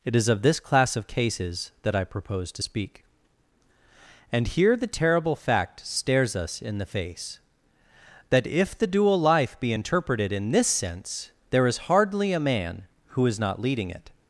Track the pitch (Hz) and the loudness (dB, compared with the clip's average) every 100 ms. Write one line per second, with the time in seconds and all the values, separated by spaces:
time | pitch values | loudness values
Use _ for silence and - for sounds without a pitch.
0 | - 117 113 107 127 165 - 135 127 120 | 2 2 2 2 2 0 2 2 2 -2
1 | - - 117 - 87 87 - _ 107 101 | -6 -2 -2 -2 -6 -6 -12 _ -2 -2
2 | 92 101 - 98 90 - - 110 95 - | -2 -8 -6 -6 -6 -8 -6 -6 -6 -10
3 | _ _ _ _ _ _ _ _ _ _ | _ _ _ _ _ _ _ _ _ _
4 | - - _ 120 117 - 196 240 240 - | -20 -20 _ -2 0 2 2 2 -2 0
5 | 165 170 165 147 - 110 87 - - - | 2 2 0 -4 0 0 0 -8 -10 -6
6 | - 131 123 98 82 - 113 104 95 104 | 0 2 2 -2 -6 -8 -8 -6 -4 -6
7 | 87 87 - - _ _ _ _ _ _ | -6 -10 -16 -16 _ _ _ _ _ _
8 | - - _ 127 - 156 190 - 220 196 | -20 -20 _ 2 2 0 -2 0 0 2
9 | 202 190 156 160 127 - 123 113 104 180 | 4 4 4 4 2 -2 -2 -2 0 -2
10 | - 120 101 98 104 185 - - 90 87 | 0 -2 -2 -2 0 2 2 -2 -4 -8
11 | - - - _ _ 127 127 - - 185 | -10 -12 -12 _ _ 2 2 0 2 4
12 | 208 202 202 175 143 117 85 95 95 _ | 4 0 -2 0 0 0 -2 -8 -16 _
13 | _ - 123 107 104 95 123 127 92 - | _ 0 0 2 -2 -2 -2 -2 -4 -8
14 | - _ | -18 _